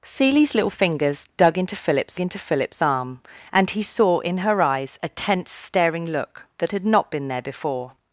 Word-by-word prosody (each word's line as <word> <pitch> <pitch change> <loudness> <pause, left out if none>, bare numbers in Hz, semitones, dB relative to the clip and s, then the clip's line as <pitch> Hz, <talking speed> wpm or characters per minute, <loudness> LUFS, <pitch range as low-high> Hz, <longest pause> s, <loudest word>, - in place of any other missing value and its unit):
Celie's 280 0 +3
little 215 - +2
fingers 150 -7 0
dug 170 -1 +5
into 185 +2 -2
Philip's 160 -2 -1
into 180 +2 -3
Philip's 155 -3 -3
arm 130 -4 -1 0.3
and 190 0 +4
he 215 - -3
saw 205 -4 +3
in 175 +2 -3
her 205 -1 +2
eyes 135 -4 0
a 170 - -3
tense, 190 +2 -2
staring 170 -2 +1
look 155 -4 -6
that 170 - -2
had 200 0 -4
not 215 -2 +3
been 145 -3 -5
there 125 -1 -4
before. 130 -2 -6
170 Hz, 185 wpm, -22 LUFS, 145-200 Hz, 0.3 s, dug